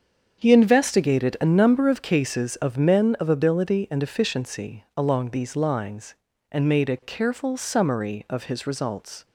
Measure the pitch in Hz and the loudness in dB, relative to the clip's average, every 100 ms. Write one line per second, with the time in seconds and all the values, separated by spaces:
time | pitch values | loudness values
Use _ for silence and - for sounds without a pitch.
0 | _ _ _ _ 233 240 214 254 - 196 | _ _ _ _ 6 8 8 4 4 0
1 | 143 135 127 - 160 175 226 247 269 254 | 2 2 0 0 2 4 4 4 2 0
2 | - 160 131 123 123 - 139 123 151 190 | 0 0 0 -4 -6 -4 -4 0 2 4
3 | 226 233 160 147 160 170 185 196 196 143 | 2 0 -2 2 2 0 0 -2 -2 -4
4 | 143 - 220 - 127 - 104 107 _ - | -4 -2 -2 -4 -6 -10 -12 -14 _ -4
5 | 143 131 123 127 123 147 156 127 101 104 | 0 0 -2 -6 -6 -4 -2 -2 -6 -12
6 | - _ _ _ _ 151 143 147 139 139 | -16 _ _ _ _ -2 0 0 0 -4
7 | - - 233 247 269 254 - 240 165 117 | -8 -4 -4 -4 -6 -6 -4 0 0 -2
8 | 104 104 - 127 - 123 - 135 127 98 | -4 -8 -8 -10 -6 -8 -6 -6 -6 -6
9 | - - _ | -12 -20 _